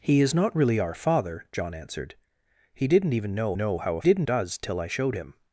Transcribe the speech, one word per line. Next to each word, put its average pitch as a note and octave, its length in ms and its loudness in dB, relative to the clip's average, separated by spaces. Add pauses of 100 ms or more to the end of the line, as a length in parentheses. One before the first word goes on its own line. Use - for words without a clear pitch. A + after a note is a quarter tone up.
"He C#3+ 160 4
is C3+ 140 4
not F#3 220 0
really A#2+ 240 4
our E2+ 160 -2
father," F#2+ 560 -2
John E2+ 240 -6
answered. D2 400 -10 (580)
"He C3+ 140 -2
didn't F3 260 4
even G#2 220 -2
know G#2+ 220 0
know G#2 180 0
how E2 220 -2
a - 40 -6
didn't F3+ 260 4
does A#2 380 -2
till F2+ 200 -4
I E2+ 60 -4
showed B2+ 300 -4
him." D2+ 180 -10 (180)